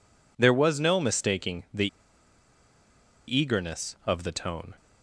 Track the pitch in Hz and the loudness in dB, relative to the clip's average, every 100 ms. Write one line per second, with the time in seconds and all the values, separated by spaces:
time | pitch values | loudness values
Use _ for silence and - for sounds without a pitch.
0 | _ _ _ - 123 127 156 143 156 190 | _ _ _ 4 4 6 2 2 0 2
1 | 127 - 107 95 92 87 - 104 101 _ | 0 0 0 -2 -4 -8 -10 -2 -2 _
2 | _ _ _ _ _ _ _ _ _ _ | _ _ _ _ _ _ _ _ _ _
3 | _ _ - 127 147 107 87 80 - - | _ _ -2 0 2 0 -2 -8 -10 -6
4 | - 87 87 - 92 82 90 - _ _ | -4 -2 -4 -6 -8 -8 -12 -18 _ _